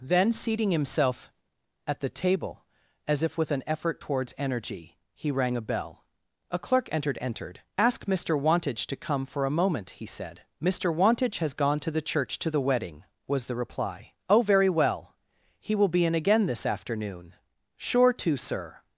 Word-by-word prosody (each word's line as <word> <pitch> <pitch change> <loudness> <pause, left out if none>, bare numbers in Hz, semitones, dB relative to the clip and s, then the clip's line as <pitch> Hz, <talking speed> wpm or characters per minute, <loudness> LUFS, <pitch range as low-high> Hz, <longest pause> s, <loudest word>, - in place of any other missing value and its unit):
Then, 180 - +4
seating 220 -2 -1
himself 145 -5 0 0.5
at - - -3
the - - -2
table, 185 0 -1 0.4
as 150 -1 +1
if 165 +1 -1
with 160 -1 0
an 135 -3 0
effort 155 +2 -2
towards 130 -3 -3
energy, 120 - -4 0.2
he 150 -2 -3
rang 125 -2 +1
a - - -2
bell. 110 - -5 0.5
A 175 - -1
clerk 255 +7 +1
entered 145 -3 -1
entered. 115 -7 -6 0.2
"Ask 235 +3 +3
Mister 175 -5 +1
Wantage 155 -4 +1
to 135 - -4
come 140 -4 -2
for 140 0 -2
a 145 +4 0
moment," 160 - +1
he - - -11
said. - - -10 0.2
"Mister 180 +1 +1
Wantage 220 +8 +3
has 155 -5 -1
gone 145 +1 +1
to 160 - -2
the 160 +1 0
church 150 -2 -1
to 160 - -1
the 150 -2 +1
wedding," 110 - -1 0.2
was 135 -3 -1
the 125 - -4
reply. 110 -3 -5 0.2
"Oh, 210 +4 +8
very 195 -3 +5
well. 160 -4 +1 0.4
He 215 - -2
will 205 -1 +4
be 175 0 +3
in 165 0 +2
again 205 +6 +4
this 120 - -4
afternoon?" 95 -6 -4 0.4
"Sure 250 +1 +5
to, 160 - 0
sir." - - -6
155 Hz, 180 wpm, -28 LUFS, 130-185 Hz, 0.5 s, Oh